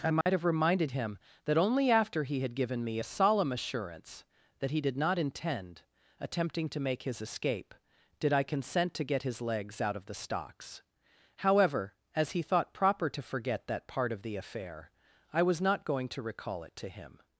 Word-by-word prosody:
I 160 - +3
might 160 +3 +4
have 180 -2 +1
reminded 165 -1 +4
him 110 -7 -3 0.3
that 150 +1 +4
only 250 +8 +4
after 220 -8 +4
he 140 -1 -2
had 125 -2 -3
given 125 -2 -1
me 115 -1 -2
a 115 - -1
solemn 195 - +4
assurance 105 - -5 0.4
that 135 - -2
he 155 - +1
did 140 -4 0
not 160 +6 +2
intend 135 - -3 0.4
attempting 165 -2 -2
to 150 - -5
make 130 -3 -2
his 125 -5 -4
escape, 110 - -3 0.5
did 145 -1 +3
I 140 -1 +5
consent 155 +5 0
to 155 - -1
get 135 -2 -1
his 125 -3 -4
legs 110 -2 -3
out 105 -1 0
of 100 -1 -9
the - - -9
stocks. - - -7 0.6
However, 190 - +4 0.2
as 155 -2 +1
he 175 -2 0
thought 175 +2 +2
proper 190 -5 +3
to 140 - -6
forget 125 -1 -4
that - - -4
part 125 -3 -1
of 105 -4 -6
the 110 -2 -6
affair 85 -4 -9 0.4
I 170 - +5
was 180 -1 +3
not 195 +1 +2
going 135 -4 -1
to 135 - -6
recall 115 -2 -6
it - - -18
to - - -7
him. - - -15
140 Hz, 195 wpm, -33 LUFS, 120-170 Hz, 0.6 s, I